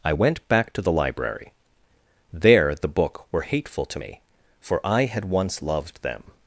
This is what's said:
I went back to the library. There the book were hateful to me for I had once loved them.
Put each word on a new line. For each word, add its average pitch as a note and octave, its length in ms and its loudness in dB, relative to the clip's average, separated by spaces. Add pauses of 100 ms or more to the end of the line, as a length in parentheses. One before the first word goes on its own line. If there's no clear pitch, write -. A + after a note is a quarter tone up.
I D#2 100 0
went A#2+ 360 0
back A2+ 260 0
to G#2 80 -6
the F2+ 100 2
library. C2 600 -4 (800)
There F2 420 6
the D2+ 140 -6
book - 440 -2
were D#2+ 100 -2
hateful - 440 -6
to - 140 -10
me - 240 -14 (460)
for - 180 -2
I A2+ 200 2
had A2 180 -6
once F#2 380 -2
loved D2+ 420 -4
them. A#1 200 -8 (220)